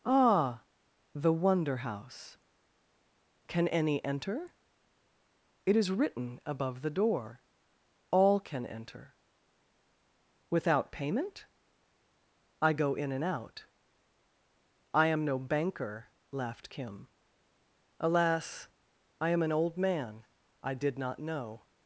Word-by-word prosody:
"Ah! 205 - +5 0.5
The 160 +2 +3
Wonder 165 -5 +2
House! 120 -1 -9 1.1
Can 175 0 +2
any 155 -4 +1
enter?" 195 - -4 1.1
"It 195 - +6
is 215 -4 +4
written 125 -9 -2
above 135 -4 -4
the 155 - -1
door, 145 - 0 0.7
all 195 +2 +7
can 140 -10 -7
enter." 115 0 -13 1.4
"Without 165 -3 +3
payment?" 255 - -4 1.1
"I 155 0 +6
go 145 -2 +1
in 145 -1 -3
and 135 +2 -2
out. 185 +2 -5 1.3
I 155 +1 +7
am 155 -1 +1
no 135 -3 0
banker," 130 - -3 0.2
laughed 125 -4 -6
Kim. 115 -8 -11 0.9
"Alas! 165 0 +1 0.5
I 160 +2 +1
am 170 0 +3
an 160 -1 +1
old 165 +3 +1
man. 140 - -2 0.3
I 135 +1 -3
did 140 +1 -2
not 130 -1 -4
know." 140 -8 -7
155 Hz, 105 wpm, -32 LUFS, 130-170 Hz, 1.4 s, all